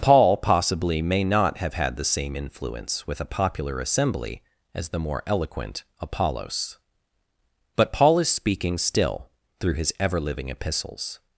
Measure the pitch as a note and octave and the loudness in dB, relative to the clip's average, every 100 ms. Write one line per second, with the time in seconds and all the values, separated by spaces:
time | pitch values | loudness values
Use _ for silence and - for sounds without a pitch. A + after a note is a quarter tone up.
0 | - C#3 G2 G2+ - F2 - E2+ F2 D#2+ | 8 8 8 4 2 2 2 0 0 0
1 | E2 F#2+ F#2+ G#2 F#2 - E2+ F2 C2+ B1 | 2 2 2 4 2 0 -6 -2 -2 -2
2 | C#2+ - C#2+ C#2 C#2 - C2 A1+ - - | -2 -2 -4 -4 -8 -6 -8 -6 -6 -8
3 | - D2 D2 - F#2+ - C#2+ C2 C2 - | -6 -6 -6 0 0 0 -4 -4 -2 0
4 | C#3 D#2+ A1+ A1+ _ _ _ - E2+ E2+ | 0 0 -6 -10 _ _ _ -10 -4 -4
5 | D#2+ C#2 - G2+ D#2 - G#1+ - - _ | -2 -4 0 -2 0 -6 -8 -10 -14 _
6 | - - F2 A#1+ G1+ - - - _ _ | -8 0 0 0 -6 -6 -8 -10 _ _
7 | _ _ _ _ _ _ _ - A2 - | _ _ _ _ _ _ _ 0 0 6
8 | C#3+ E3 D#3+ - A2 F#2+ F2+ F2 - A2 | 6 6 2 0 -2 0 -2 -2 0 0
9 | D2 G1+ - _ _ _ F#2+ D#2 D#2 - | 0 -2 -12 _ _ _ -2 0 -2 -2
10 | F#2+ F2+ D2+ C#2+ C2+ - F2 - - - | -2 0 -2 -4 -6 -6 -4 -4 -6 -10
11 | - - _ | -12 -12 _